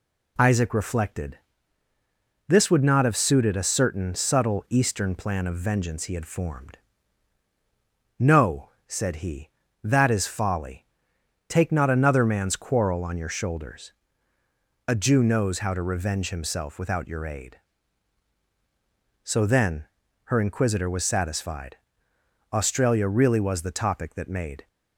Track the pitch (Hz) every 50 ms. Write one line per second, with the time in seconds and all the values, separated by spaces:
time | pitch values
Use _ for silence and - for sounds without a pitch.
0 | _ _ _ _ _ _ _ - 127 127 127 113 120 - - 110 95 - - 117
1 | 104 - _ - 73 69 69 _ _ _ _ _ _ _ _ _ _ _ _ _
2 | _ _ _ _ _ _ _ _ _ - 175 208 - - 180 156 131 143 139 139
3 | 127 120 101 - - - 143 135 117 110 90 95 92 - - - 131 117 - 98
4 | 92 92 92 - - - 147 135 117 113 104 95 - _ 120 127 120 - - -
5 | 101 95 90 - - 104 101 95 90 90 85 87 87 107 104 101 87 85 80 80
6 | - - 92 85 78 - - - 90 82 73 65 67 - - _ _ _ _ _
7 | _ _ _ _ _ _ _ _ _ _ _ _ _ _ _ _ _ _ _ _
8 | _ _ _ _ 117 139 156 151 123 92 76 71 - _ _ _ _ _ - -
9 | 110 92 80 78 95 90 71 69 76 _ _ _ _ _ _ _ - 107 131 139
10 | 139 127 117 98 - - - - 110 101 90 82 73 65 65 - _ _ _ _
11 | _ _ _ _ _ _ _ _ _ _ - 165 160 - 160 151 143 135 131 127
12 | 135 143 131 131 120 113 107 101 95 95 - - - - 135 120 107 95 90 87
13 | 87 85 87 85 80 80 - - 110 90 82 80 76 62 - - - - _ _
14 | _ _ _ _ _ _ _ _ _ _ _ _ _ _ _ _ _ - 123 104
15 | 92 131 139 135 120 113 113 113 104 95 90 - 107 98 92 90 87 90 92 90
16 | 87 104 98 98 90 - 98 85 78 - - 90 78 73 - - 92 - 95 87
17 | 69 - 82 80 78 80 73 69 65 62 - _ _ _ _ _ _ _ _ _
18 | _ _ _ _ _ _ _ _ _ _ _ _ _ _ _ _ _ _ _ _
19 | _ _ _ _ _ - - 117 107 101 127 131 113 90 80 76 76 _ _ _
20 | _ _ _ _ _ - 127 117 104 101 - - 139 120 107 95 90 90 90 92
21 | - - 120 98 90 78 78 - - 87 78 71 67 65 - _ _ _ _ _
22 | _ _ _ _ _ _ _ _ _ _ - 110 98 - - - 127 120 117 110
23 | 101 98 98 117 135 127 117 110 101 98 95 82 82 92 - - 117 104 90 -
24 | 82 76 _ - 85 - 92 92 85 76 69 - - _ _ _ _ _ _